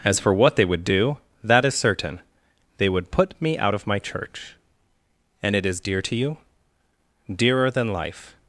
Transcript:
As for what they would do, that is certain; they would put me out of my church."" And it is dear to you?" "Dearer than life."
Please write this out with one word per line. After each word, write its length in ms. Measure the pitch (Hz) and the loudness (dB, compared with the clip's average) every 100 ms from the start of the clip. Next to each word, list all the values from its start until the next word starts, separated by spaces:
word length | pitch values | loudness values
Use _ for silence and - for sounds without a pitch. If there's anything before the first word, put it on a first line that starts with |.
As 160 | 104 98 | 0 2
for 140 | 107 | 2
what 220 | 95 139 | 4 4
they 100 | - | 4
would 180 | 92 85 | 2 0
do, 340 | 95 95 120 147 _ _ | 0 0 0 -4 _ _
that 220 | 110 120 | 2 4
is 100 | 135 | 4
certain; 460 | - 113 92 82 - _ _ _ _ _ - | 0 0 0 -6 -10 _ _ _ _ _ -2
they 120 | 98 | 0
would 220 | 92 87 | 0 -2
put 280 | - 190 - | 0 0 -2
me 160 | 160 156 | -4 0
out 180 | 101 | -2
of 140 | 101 - | -2 -4
my 120 | 104 | -4
church."" 560 | - - - - - - _ _ _ _ _ _ _ _ | -4 -10 -10 -14 -18 -20 _ _ _ _ _ _ _ _
And 120 | 104 | 0
it 100 | 101 | 0
is 160 | 95 90 | 0 -4
dear 200 | 98 95 | -4 -4
to 140 | - | -4
you?" 220 | 117 139 156 _ _ _ _ _ _ _ _ - | -4 -4 -6 _ _ _ _ _ _ _ _ -14
"Dearer 360 | 92 120 131 131 | 0 2 2 0
than 200 | 127 113 | 0 -2
life." 420 | 92 78 - - _ | -4 -6 -10 -20 _